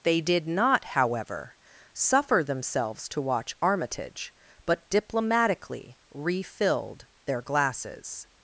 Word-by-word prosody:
They 165 0 +4
did 175 0 +2
not, 235 +10 +3
however, - - -1 0.4
suffer 265 - +4
themselves 130 -6 -3
to 150 - -3
watch 130 -4 -2
Armitage, 180 0 -2 0.3
but 170 0 0
diplomatically 220 - 0
refilled 175 +6 -2 0.2
their 120 - -2
glasses. 140 0 -2
170 Hz, 100 wpm, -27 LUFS, 140-200 Hz, 0.4 s, They